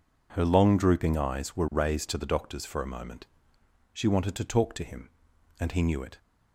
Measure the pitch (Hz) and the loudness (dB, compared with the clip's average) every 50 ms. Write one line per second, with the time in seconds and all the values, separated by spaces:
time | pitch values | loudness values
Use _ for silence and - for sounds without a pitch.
0 | _ _ _ _ _ _ - - 85 85 87 92 101 104 101 92 95 92 90 82 | _ _ _ _ _ _ -2 0 2 4 6 6 6 6 6 6 6 4 4 4
1 | - 82 78 78 71 65 65 67 67 - - - 85 76 - 76 76 78 78 73 | 2 0 0 0 -2 -2 -4 -6 -8 -8 -4 -4 -4 -2 0 0 0 0 -2 -2
2 | - - - 71 71 71 80 73 - - - 71 - - - 78 65 65 64 62 | -4 -6 -8 -8 -4 -2 -2 -4 -4 -6 -12 -12 -12 -8 -8 -8 -6 -6 -10 -12
3 | 60 60 60 - - _ _ _ _ _ _ _ _ _ _ _ _ _ _ - | -12 -14 -16 -18 -20 _ _ _ _ _ _ _ _ _ _ _ _ _ _ -2
4 | - 107 101 95 90 101 - - 92 - - 117 113 - - - 82 - - 64 | 0 2 2 2 0 -2 -4 -6 -8 0 0 0 0 0 -4 -10 -10 -10 -10 -14
5 | 62 _ _ _ _ _ _ _ _ _ _ - 87 80 78 87 85 82 78 67 | -16 _ _ _ _ _ _ _ _ _ _ -6 -6 -2 0 0 2 2 0 -2
6 | 65 - - - _ _ _ _ _ _ | -6 -10 -16 -20 _ _ _ _ _ _